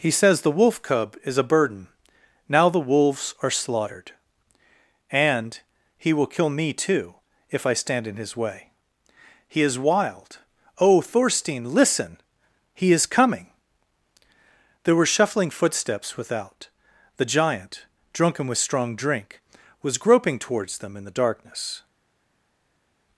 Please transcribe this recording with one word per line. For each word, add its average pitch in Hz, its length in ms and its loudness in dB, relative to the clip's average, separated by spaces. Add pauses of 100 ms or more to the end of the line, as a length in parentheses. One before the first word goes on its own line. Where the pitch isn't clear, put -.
He 165 80 -2
says 185 320 4
the 156 180 0
wolf 226 220 4
cub 110 420 -2
is 131 140 -2
a 127 120 0
burden, 123 360 0 (640)
now 160 200 4
the 170 100 0
wolves 143 640 0
are 135 80 -2
slaughtered. 104 640 -6 (1000)
And 131 480 0 (380)
he 160 160 0
will 147 220 0
kill 165 120 0
me 147 240 -4
too, 123 440 -4 (360)
if 139 140 -4
I 123 80 2
stand 120 340 -4
in 101 80 -10
his 107 180 -12
way. 110 340 -8 (760)
He - 160 -2
is 135 160 0
wild. 139 600 -2 (420)
Oh, 185 220 6
Thorstein, 147 720 -2
listen! 117 420 2 (580)
he 185 200 4
is 160 120 2
coming!" 240 420 0 (1400)
There 170 100 4
were 165 180 2
shuffling 202 360 2
footsteps - 680 -4
without: 113 540 -10 (480)
the 131 80 0
giant, 123 580 -2 (300)
drunken 165 340 0
with 120 180 -4
strong 120 300 -4
drink, 120 460 -6 (400)
was 139 160 -4
groping 196 420 2
towards 107 380 -6
them 101 180 -14
in 101 80 -14
the 98 160 -8
darkness. - 640 -4 (1400)